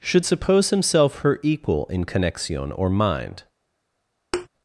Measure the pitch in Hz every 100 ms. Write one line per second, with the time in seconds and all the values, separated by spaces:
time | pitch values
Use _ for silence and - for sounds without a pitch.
0 | - 180 175 175 - 190 190 202 175 165
1 | 143 - 143 - 151 151 - 76 - 90
2 | 85 95 87 - - 73 69 - 92 98
3 | 107 73 52 - _ _ _ _ _ _
4 | _ _ _ 359 359 _